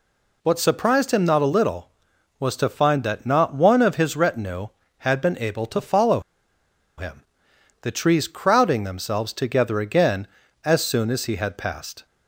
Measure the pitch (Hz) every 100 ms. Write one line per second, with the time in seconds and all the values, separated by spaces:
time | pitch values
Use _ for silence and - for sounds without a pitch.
0 | _ _ _ _ 160 165 - - 220 269
1 | - 220 170 151 143 190 190 87 - _
2 | _ _ _ _ 135 - 131 - 147 143
3 | 113 107 117 147 165 135 180 247 226 -
4 | 156 143 175 117 98 87 104 _ _ _
5 | 131 135 180 180 113 104 113 139 - 190
6 | 233 135 - _ _ _ _ _ _ -
7 | 90 71 _ _ _ _ _ _ 117 -
8 | 165 165 - - 190 233 226 120 98 92
9 | - 107 110 - 123 131 120 107 104 160
10 | 160 98 98 _ _ _ 151 160 - 120
11 | 110 127 - 98 101 90 98 78 - -
12 | _ _